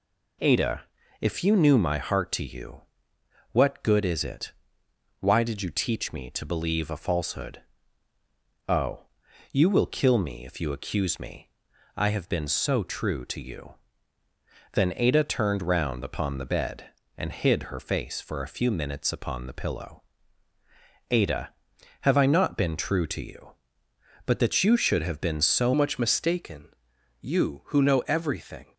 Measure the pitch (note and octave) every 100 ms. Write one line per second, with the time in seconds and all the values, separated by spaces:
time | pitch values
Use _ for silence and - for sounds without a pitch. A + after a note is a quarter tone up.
0 | _ _ _ _ D#3 B2 C2 A1+ - _
1 | _ _ G#2+ - F#3 G#3 D3+ C3 D#2+ D2+
2 | - G2 F2+ - D2 B1 A1 - _ _
3 | _ _ _ _ _ A#2 C#3 - - G#2
4 | F#2 D#2+ C2+ G#1+ - _ _ _ _ _
5 | _ _ F#2+ A2 A#2 G#2 F#2+ - - A2+
6 | - D2 B1 - D2 E2+ E2 D#2+ D#2 D#2
7 | - F2 E2+ - A#1+ - _ _ _ _
8 | _ _ _ _ _ _ - E2+ C2 G1+
9 | _ _ _ - - C3+ F3 F#3+ - -
10 | C3 A#2+ D#2 A#1 B1+ - D#2 C#2 - G#2
11 | F#2 - A#1 - _ _ _ _ _ -
12 | G#2 G#2 E2+ E2 D2+ - - C3 F#2+ -
13 | G#2+ D2 B1 - - - - - _ _
14 | _ _ _ _ _ - _ - F#2 -
15 | A#2+ D3 D3 - G#2 G2+ F2 F2 D2 B1
16 | C2 - D2 C2+ B1+ E2+ B1 G#1 - _
17 | _ - E2 - C#3 F#2+ - B1 - F2+
18 | A#1 - - D2 C#2 - B2 F#2+ C#2+ C#2+
19 | - - - B1 B1+ - E2 A#1+ - -
20 | _ _ _ _ _ _ _ _ _ _
21 | _ A#2 F#2 B1 C2 _ _ _ - _
22 | - C3 C3+ D#3+ F#3 - F2 D#2 - F#2+
23 | D#2+ - A#1 - - _ _ _ _ _
24 | _ - - A#2+ A#2 - G#3 A#3 - F2+
25 | D#2+ D#2+ E2+ D#2 - - B2 D3 C#3+ -
26 | A#2 - E3 F3 - D2+ D2 _ _ _
27 | _ _ A2+ F3 E2+ C#2+ - C#3+ C#3 C3+
28 | - D#3 E3 G2+ - C2+ -